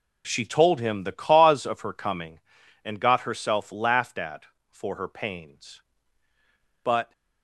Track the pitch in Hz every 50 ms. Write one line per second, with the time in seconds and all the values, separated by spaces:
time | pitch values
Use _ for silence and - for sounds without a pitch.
0 | _ _ _ _ _ - - - 120 - - 147 160 175 175 127 117 113 107 101
1 | 90 95 90 - - - 156 160 165 160 151 127 - 95 110 - - 104 92 -
2 | - 104 95 87 82 80 80 - _ _ _ _ _ _ _ _ _ 107 107 98
3 | 120 120 127 123 - 123 110 - - 120 107 104 - - 95 104 113 120 123 123
4 | 120 - _ 107 87 78 76 - - _ _ _ _ _ _ - - 101 90 90
5 | 95 90 _ - 127 107 92 87 78 73 69 _ - - - - _ _ _ _
6 | _ _ _ _ _ _ _ _ _ _ _ _ _ _ _ _ _ - 117 117
7 | 113 _ _ _ _ _ _ _